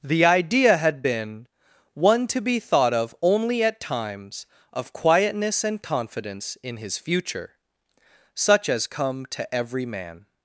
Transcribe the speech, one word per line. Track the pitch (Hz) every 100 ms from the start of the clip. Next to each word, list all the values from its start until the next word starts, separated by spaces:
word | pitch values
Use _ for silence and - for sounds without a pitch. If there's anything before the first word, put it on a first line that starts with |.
The | 135 160
idea | 170 180 165 247 247 170
had | 160 143
been | 131 117 107 107 120 _ _ _ _
one | - 180 233 247
to | 254
be | 220 240
thought | - 156 123
of | 117 117 -
only | 175 208 226 240
at | 220 220
times | - 127 110 101 98 - - _ _
of | 127 127
quietness | - 160 170 208 208 208 208
and | 214 214
confidence | - 143 113 - 104 98 - -
in | 127 117
his | 107 -
future | - 175 - 92 85 _ _ _ _ _ _ _ _ -
such | - 208 -
as | 120
come | - - 135 131
to | 131 - 117
every | 123 120 127 123
man. | 104 87 85 101 _